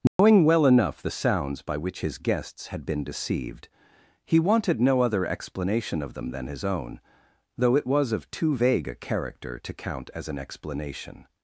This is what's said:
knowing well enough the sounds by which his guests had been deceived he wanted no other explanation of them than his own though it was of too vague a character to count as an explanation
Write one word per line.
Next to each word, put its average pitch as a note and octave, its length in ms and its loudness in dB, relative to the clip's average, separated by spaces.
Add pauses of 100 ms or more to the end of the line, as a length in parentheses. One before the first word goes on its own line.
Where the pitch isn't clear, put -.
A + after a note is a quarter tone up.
knowing G3+ 420 6
well D#3+ 200 6
enough B2 380 4
the - 100 -4
sounds D#2 500 0
by D2+ 160 -4
which E2+ 240 -6
his D#2 180 -4
guests - 480 -4
had D#2+ 180 -8
been D2 180 -2
deceived C2 640 -6 (580)
he E3 140 4
wanted F3+ 400 2
no C3 220 4
other G#2+ 260 2
explanation F#2+ 760 -4
of C2 120 -6
them B1 180 -6
than C2 160 -6
his C#2 160 -8
own C#2+ 380 -4 (560)
though A#2+ 180 4
it C#3+ 120 0
was C3+ 260 0
of F2+ 180 -4
too D#3 240 0
vague A#2 360 2
a B1+ 60 -8
character C2 640 -6
to - 160 -10
count C#2 400 -8
as D#2+ 140 -8
an D2+ 100 -6
explanation C#2+ 920 -10 (160)